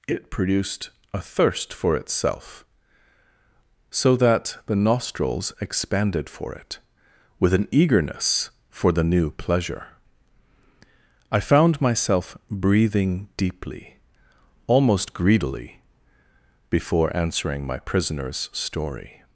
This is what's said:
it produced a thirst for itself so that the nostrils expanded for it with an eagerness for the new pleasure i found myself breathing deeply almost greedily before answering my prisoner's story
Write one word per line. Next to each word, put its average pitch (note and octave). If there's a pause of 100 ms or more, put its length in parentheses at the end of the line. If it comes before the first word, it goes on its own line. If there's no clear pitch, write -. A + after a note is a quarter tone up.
it -
produced G2 (240)
a E2+
thirst -
for E2
itself - (1200)
so -
that A#2+
the G#2+
nostrils G2+
expanded F#2+
for -
it - (600)
with F2+
an G2
eagerness C3 (180)
for -
the E2
new E2
pleasure - (1400)
i G#2+
found D3+
myself G#2+ (120)
breathing G2+
deeply - (680)
almost A#2+
greedily C#2+ (880)
before E2
answering D#2+
my C2
prisoner's D2
story C#2+ (140)